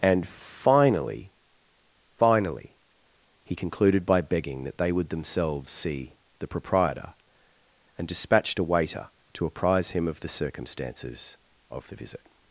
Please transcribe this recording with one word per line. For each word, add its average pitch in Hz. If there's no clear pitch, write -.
And, 92
finally 95
finally, 101
he -
concluded 95
by 92
begging 71
that -
they 87
would 87
themselves 80
see 69
"the 78
proprietor," 87
and 87
dispatched -
a 95
waiter 82
to -
apprise 90
him 85
of 80
the 82
circumstances -
of 62
the -
visit. -